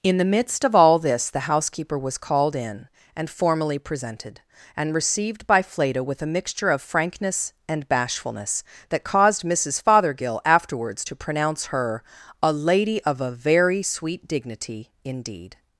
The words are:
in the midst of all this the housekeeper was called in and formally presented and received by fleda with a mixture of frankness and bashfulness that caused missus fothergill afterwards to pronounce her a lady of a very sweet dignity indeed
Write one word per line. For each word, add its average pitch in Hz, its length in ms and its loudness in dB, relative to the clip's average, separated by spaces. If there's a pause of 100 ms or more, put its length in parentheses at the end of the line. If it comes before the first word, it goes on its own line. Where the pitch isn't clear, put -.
in 185 140 2
the 180 80 4
midst 208 380 0
of 254 100 2
all 165 240 10
this 139 320 0
the 139 220 -4
housekeeper 156 460 -2
was 131 200 -6
called 143 380 0
in 117 320 -8 (280)
and 160 140 -6
formally 160 480 0
presented 120 640 -10 (340)
and 156 200 -2
received 208 500 -2
by 190 160 6
fleda 131 420 -2
with 139 200 -6
a 156 100 -4
mixture 185 380 -2
of 139 100 2
frankness 175 720 -2 (160)
and 156 180 -4
bashfulness 120 760 -4 (260)
that 160 140 -2
caused 202 400 4
missus 170 360 -2
fothergill 139 640 2
afterwards 135 640 0
to - 140 -10
pronounce 151 580 -4
her 117 300 -4 (360)
a 156 120 2
lady 190 500 0
of 135 180 -2
a 127 120 -4
very 175 500 2
sweet - 480 -8
dignity 117 640 -8 (140)
indeed 113 500 -12 (240)